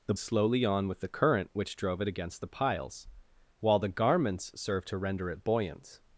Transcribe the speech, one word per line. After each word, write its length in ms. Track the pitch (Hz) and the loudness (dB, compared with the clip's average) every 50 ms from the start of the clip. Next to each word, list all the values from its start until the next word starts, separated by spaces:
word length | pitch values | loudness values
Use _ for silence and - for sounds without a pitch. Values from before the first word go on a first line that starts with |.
| _ | _
The 60 | - 104 | 0 -2
slowly 480 | - - - 117 107 104 110 120 127 123 | -2 0 0 2 2 4 4 4 2 2
on 240 | 104 98 98 98 95 | 2 2 2 0 -2
with 120 | 92 - | -2 -4
the 80 | - - | -6 -8
current, 400 | - - - 156 139 101 87 - | 0 2 4 4 4 2 0 -2
which 220 | _ 104 98 - - | _ -4 -4 -4 -6
drove 260 | - - 92 92 90 | -4 -2 -2 -2 0
it 60 | 101 | -2
against 340 | 101 90 92 85 85 - - | -4 -2 -4 -8 -8 -8 -10
the 60 | - | -12
piles, 600 | 87 - - 135 135 104 85 67 62 - - - - - - - _ _ _ - _ _ _ | -12 -4 -2 0 0 0 -2 -4 -8 -12 -14 -16 -18 -18 -20 -20 _ _ _ -20 _ _ _
while 180 | - 110 104 101 | 4 4 4 4
the 100 | 104 101 | 4 0
garments 640 | 92 - 113 123 160 180 147 107 95 92 - - - | 0 2 4 4 4 4 2 0 -2 -4 -8 -12 -14
served 320 | - - - 98 95 - - | -10 -4 -2 -2 -2 -2 -4
to 80 | 104 | -6
render 340 | 95 95 98 98 90 92 90 | -4 -2 -2 -2 -2 -4 -6
it 140 | 82 95 - | -6 -4 0
buoyant. 540 | 110 110 117 104 85 73 - - - - - _ _ - | 0 2 2 0 -2 -6 -10 -16 -20 -20 -20 _ _ -20